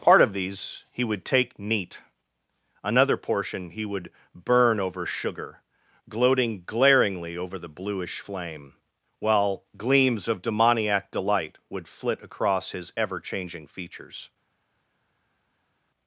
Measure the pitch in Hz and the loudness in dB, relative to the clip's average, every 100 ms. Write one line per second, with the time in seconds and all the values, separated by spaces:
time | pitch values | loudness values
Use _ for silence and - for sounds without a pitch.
0 | - 185 127 98 92 98 - - _ - | 8 8 6 2 -4 -6 -12 -14 _ -6
1 | 120 101 - 131 127 - 104 110 90 - | -2 -2 0 0 0 -6 -4 -4 -6 -16
2 | _ _ _ _ _ _ _ _ 101 120 | _ _ _ _ _ _ _ _ 0 2
3 | 135 113 - 104 98 98 87 90 107 98 | 4 2 0 -2 -2 -8 -8 -8 -6 -6
4 | 85 _ _ 87 85 123 120 107 95 90 | -6 _ _ -14 2 4 4 2 -2 -4
5 | 85 - 110 85 73 - _ _ _ _ | -6 -4 -6 -6 -12 -16 _ _ _ _
6 | - 110 123 131 117 104 87 110 135 135 | -10 2 4 4 0 -4 -6 2 4 6
7 | 107 90 85 85 90 92 82 76 98 98 | 2 -2 -6 -6 -6 -8 -12 -8 -6 -4
8 | 87 - - 95 85 78 69 _ _ _ | -6 -8 -8 -8 -6 -10 -16 _ _ _
9 | _ _ 107 107 101 98 _ 98 113 139 | _ _ 2 4 2 -2 _ -8 2 4
10 | 131 113 113 101 117 107 117 117 107 101 | 4 0 -2 -2 -2 4 4 4 2 -2
11 | - 104 98 101 80 _ _ 95 87 - | -2 -4 0 0 -2 _ _ -10 -10 -6
12 | 123 110 98 - 110 95 - 95 87 - | -4 -4 -8 -2 0 0 -2 -8 -6 -4
13 | 104 92 - 101 90 82 73 - 85 - | -2 -4 -6 -6 -6 -10 -14 -14 -12 -14
14 | 71 - - _ _ _ _ _ _ _ | -16 -16 -18 _ _ _ _ _ _ _
15 | _ _ _ _ _ _ _ _ _ _ | _ _ _ _ _ _ _ _ _ _